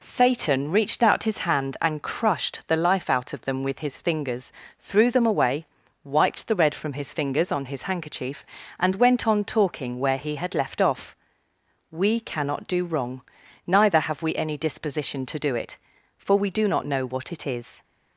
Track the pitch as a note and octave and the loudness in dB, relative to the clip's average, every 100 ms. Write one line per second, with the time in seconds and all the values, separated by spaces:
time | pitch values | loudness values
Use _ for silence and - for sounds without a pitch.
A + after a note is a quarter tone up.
0 | - - B3 B3 - C3+ D3 F#3+ G#3+ - | -10 4 4 4 0 0 2 0 0 2
1 | A3 - A3 - F3 D3 C3+ - D#3+ D3+ | 2 4 0 -2 -2 0 -2 -2 -2 -2
2 | - - A3 E3+ - - - D#3+ F3 F#3+ | -6 -2 0 0 -4 -8 -2 2 2 2
3 | - C3 - C#3 - C3 C3+ C3+ D3+ - | 2 -2 -2 -6 -4 -2 -2 -4 -6 -2
4 | - D#3 C3+ B2 - - - _ - G3 | -2 -2 -2 -4 -8 -12 -20 _ 0 4
5 | A#3+ A#3+ A#3 F3+ B2 C#3+ - _ _ _ | 4 4 2 4 2 0 -6 _ _ _
6 | C#3+ C#3+ F3+ - - G3 D3+ - D3+ C3+ | -2 2 2 0 -4 2 2 2 -6 -2
7 | C#3 - C#3 C3+ F3+ D3 B2+ C3+ - F#3 | -4 -2 0 0 0 -2 -4 -6 -4 -6
8 | D#3 - C3 C#3+ - - - - F#3 F#3+ | -6 -8 -8 -8 -16 -20 -18 -2 0 4
9 | A#3+ B3 A3+ G#3 G3+ A3+ F#3+ - B2 B2 | 4 6 4 2 2 2 2 0 -6 0
10 | C3+ C3+ D3 D3 F3 D#3 C3+ - F3+ C3 | 0 0 -2 -4 -2 -2 -2 2 2 2
11 | - _ _ _ _ _ _ _ _ D#3+ | -8 _ _ _ _ _ _ _ _ -2
12 | G3+ A3+ - D#3+ C#3+ D3 - F3+ F3 D#3+ | 0 0 -2 -4 -4 -4 -2 -2 0 -2
13 | B2 C3 _ _ - - - F#3+ G#3+ E3 | -2 -8 _ _ -20 -16 2 4 6 4
14 | D3+ D3+ D#3+ - D#3 D3+ D#3 - D3+ C#3+ | 0 -2 -2 -2 -4 -2 -2 -2 -4 -4
15 | C#3 C3+ C3 D3 D3 A#2+ - - _ _ | -4 -6 -6 -4 -2 -2 -6 -12 _ _
16 | _ _ - G3 G3 G#3+ G#3 D#3 C#3+ C#3 | _ _ 0 2 2 0 0 0 0 -2
17 | C3 B2+ - - C#3+ B2 - - _ _ | -2 -4 -6 -6 -4 -4 -6 -14 _ _
18 | _ | _